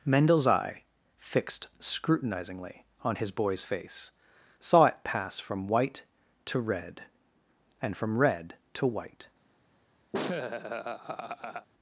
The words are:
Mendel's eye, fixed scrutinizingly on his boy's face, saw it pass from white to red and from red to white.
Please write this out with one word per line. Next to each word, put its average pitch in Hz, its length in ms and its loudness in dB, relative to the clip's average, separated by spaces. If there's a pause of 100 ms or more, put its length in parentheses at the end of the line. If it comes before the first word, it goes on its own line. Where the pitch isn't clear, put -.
Mendel's 143 440 6
eye, 98 340 2 (360)
fixed - 500 -4 (140)
scrutinizingly 92 1040 -4 (180)
on 113 140 0
his 104 140 -4
boy's 98 320 -2
face, - 480 -6 (480)
saw 165 280 8
it - 180 2
pass 95 340 -6
from 98 280 -4
white 120 360 0 (440)
to - 120 -2
red 90 440 -6 (800)
and 104 140 -4
from 110 220 -2
red 92 380 0 (180)
to - 140 -2
white. - 420 -6 (2500)